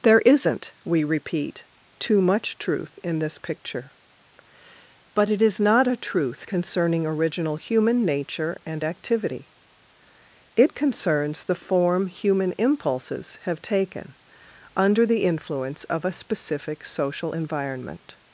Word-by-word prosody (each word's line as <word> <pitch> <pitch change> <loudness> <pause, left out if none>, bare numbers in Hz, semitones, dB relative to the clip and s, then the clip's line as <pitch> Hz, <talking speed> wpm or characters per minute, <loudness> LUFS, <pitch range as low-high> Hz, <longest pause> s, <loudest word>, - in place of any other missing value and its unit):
There 225 -1 +8
isn't, 270 +3 +4
we 165 -2 +2
repeat, 150 0 -3 0.3
too 210 -3 +4
much 190 +4 +1
truth - - -4
in 170 -3 -2
this 155 0 -3
picture. - - -8 1.2
But 210 0 +3
it 210 0 +1
is 220 -3 +4
not 220 +5 +6
a 250 - +2
truth 140 - -3
concerning 170 -3 0
original 155 0 -1
human 225 +6 +2
nature 155 +1 -2
and 160 -1 -5
activity. 185 +8 -2 1.1
It 250 +6 +6
concerns 155 - 0
the 180 - 0
form 180 +1 +2
human 190 0 +1
impulses 230 - -1
have 170 -3 -3
taken 195 -3 -2 0.6
under 205 +4 +5
the 230 -1 +2
influence 150 -5 -2
of 165 +1 -3
a 185 - 0
specific 155 -7 -5
social 145 +4 -2
environment. 145 -5 -6
175 Hz, 125 wpm, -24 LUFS, 155-210 Hz, 1.2 s, There